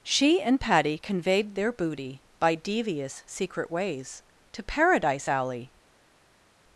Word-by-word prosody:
She 305 +6 +5
and 255 +3 +3
Patty 155 - +3
conveyed 190 +3 0
their 205 +4 -1
booty 145 - -6 0.2
by 165 0 +4
devious 170 - -5
secret 190 -4 -6
ways 165 -6 -6 0.3
to - - -11
Paradise 305 - +2
Alley. 130 -3 -3
170 Hz, 115 wpm, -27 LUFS, 140-210 Hz, 0.3 s, She